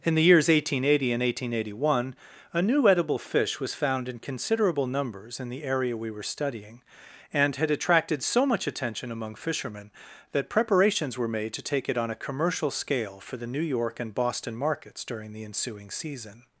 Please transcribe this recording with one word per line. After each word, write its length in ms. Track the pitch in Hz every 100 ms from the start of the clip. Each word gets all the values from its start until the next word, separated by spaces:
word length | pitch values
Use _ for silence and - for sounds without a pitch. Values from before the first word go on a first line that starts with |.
In 120 | 170
the 80 | 160
years 260 | 165 170 165
eighteen 340 | 156 151 135
eighty 280 | 139 147 127
and 100 | 120
eighteen 320 | 123 120 123
eighty 420 | 117 107 104 151
one 200 | 131 127 - - - -
a 80 | 170
new 280 | 196 285 233
edible 300 | 180 - 131
fish 400 | - - 113 -
was 160 | 131
found 340 | - 139 131 123
in 80 | 120
considerable 720 | - 131 - 220 202 143 127
numbers 520 | 135 135 98 110 120
in 100 | 123
the 140 | 127
area 320 | 139 131 127
we 140 | 113 113
were 140 | 107
studying, 580 | - - 143 117 104 117 _ - - - -
and 240 | 147 143 135
had 120 | 151
attracted 540 | 147 - 170 - 143
so 200 | - 240
much 220 | 277 214
attention 460 | - - 123 107 123
among 240 | 113 110
fishermen 560 | 110 - 156 - 104 101 - - - -
that 180 | 143 135
preparations 680 | 220 233 190 208 - 143 120
were 100 | 117
made 240 | 110 110
to 80 | -
take 260 | - 139 135
it 120 | 123
on 100 | 117
a 60 |
commercial 560 | 110 - 135 170 170 151
scale 480 | - - 135 104 98
for 180 | - 120
the 100 | 120
New 140 | 135
York 380 | 165 123 117 -
and 160 | 113
Boston 400 | 101 123 - -
markets 500 | 113 147 147 - -
during 280 | - 113 107
the 100 | 107
ensuing 480 | 107 104 - 104 101
season. 540 | - 156 135 107 107 _ _